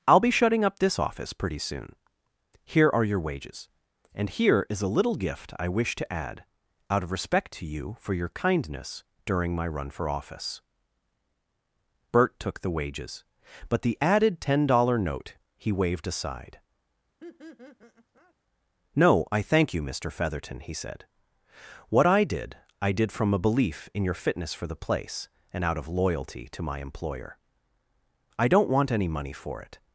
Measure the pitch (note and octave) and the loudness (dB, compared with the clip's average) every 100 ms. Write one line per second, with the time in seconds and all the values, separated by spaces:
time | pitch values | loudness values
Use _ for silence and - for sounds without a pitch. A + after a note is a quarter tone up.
0 | - E3 A#3+ - A#3 A3+ G3+ - F#3+ - | 8 8 8 4 4 4 2 2 0 2
1 | D2 - - - F#2 D2 - C#2+ G1+ - | -2 -4 -12 -6 -4 -4 -6 -8 -10 -18
2 | _ _ _ _ _ _ _ D#3+ D#3 A#2 | _ _ _ _ _ _ _ 4 6 6
3 | A2 G2+ D#2 C#2 - - - _ _ _ | 2 0 -2 -6 -10 -16 -20 _ _ _
4 | _ - G#2 - A3+ A2 - F#2+ G2 B2 | _ -4 -4 2 6 6 4 -2 0 0
5 | A#3+ E3 F2+ C#2 - - F2+ F#2+ A#2+ - | 0 0 -4 -4 -12 -4 -2 0 -2 -4
6 | - E2 C2+ - - _ _ _ _ G2+ | -6 -4 -6 -10 -20 _ _ _ _ -2
7 | F2 F#2 - F#3 - - D#2+ D2+ C#2 A2+ | 0 -6 0 -2 -2 -12 -8 -6 -8 -10
8 | - F2+ F2 - F3+ F#3 D#2+ C#2 - - | -4 -2 -2 -2 0 0 -2 -10 -10 -16
9 | _ _ - F#2 F2 E2+ E2+ D2 C#2 - | _ _ -2 0 0 -2 -2 -4 -8 -4
10 | D#2+ C#2+ - D2 - - _ _ _ _ | -4 -4 -6 -12 -12 -12 _ _ _ _
11 | _ _ _ _ _ _ _ _ _ _ | _ _ _ _ _ _ _ _ _ _
12 | _ A#2+ B2 _ G2+ - F#2+ D#2+ D2 C#2 | _ 4 4 _ -8 -4 -4 -2 -4 -8
13 | B1 - _ _ - - - A#2 A#2+ - | -12 -14 _ _ -20 -20 -2 0 0 2
14 | D#3 G#3 A3 E3+ - C#3+ D3 B2 A#2+ A#2+ | 2 4 4 0 0 2 4 4 4 2
15 | F2 C2+ - - _ _ A2+ F#2+ F2+ F2 | 0 -2 -8 -20 _ _ -2 2 2 0
16 | F#2 - D2+ B1+ - - _ _ _ _ | -4 -6 -6 -8 -12 -20 _ _ _ _
17 | _ _ E4 - D#4+ A#3+ A#3+ - A3 _ | _ _ -20 -20 -20 -20 -20 -20 -20 _
18 | A#3 C4 F4 _ _ _ _ _ _ C#3 | _ _ _ _ _ _ _ _ _ 2
19 | E3+ G2 - G#2 - D#3 D3+ E2+ C#2 C2 | 4 4 2 -4 2 2 2 -2 -4 -6
20 | - - E2 D2 - B1 - - A1 - | -10 -4 -4 -4 -10 -14 -12 -12 -12 -14
21 | - _ _ _ _ - - - - A2+ | -18 _ _ _ _ -20 -20 -20 0 4
22 | D#3+ G3+ F#3+ D2+ A#1 - _ _ G2+ F#2+ | 4 4 2 -2 -8 -14 _ _ -2 0
23 | A2 - G#2+ G2+ G#2+ A#2+ G#2 - - G#2 | 0 0 2 4 2 2 0 -2 -8 -2
24 | F#2 E2+ - - E2 - E2 D#2 - E2 | -2 0 -2 -4 -6 -8 -8 -8 -4 -4
25 | - - - _ _ F#2 F2 D#2 C#2+ F2+ | -4 -14 -14 _ _ -4 -2 -2 -4 0
26 | F#2 D#2+ C2+ C2 A#1+ - D#2+ C#2 C#2 - | 0 0 -6 -12 -14 -8 -8 -6 -10 -8
27 | D#2+ C2+ G#1 - _ _ _ _ _ _ | -8 -8 -12 -18 _ _ _ _ _ _
28 | _ _ _ - A#2+ F#3 - C3 C3+ A2+ | _ _ _ -2 4 4 4 2 2 0
29 | F2+ D2+ C#2 - - A1+ G1+ - _ | 0 -2 -6 -8 -10 -10 -12 -20 _